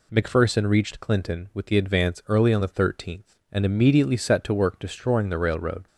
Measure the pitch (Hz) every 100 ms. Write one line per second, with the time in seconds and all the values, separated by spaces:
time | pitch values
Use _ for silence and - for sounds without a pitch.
0 | _ 113 - 131 117 - 104 104 101 -
1 | - 104 - 85 98 101 - 104 95 95
2 | 90 85 - 107 117 107 95 - 95 -
3 | - 85 _ _ _ 101 98 104 127 143
4 | 139 123 - 98 - 104 92 - 95 -
5 | 123 120 101 85 85 80 82 85 98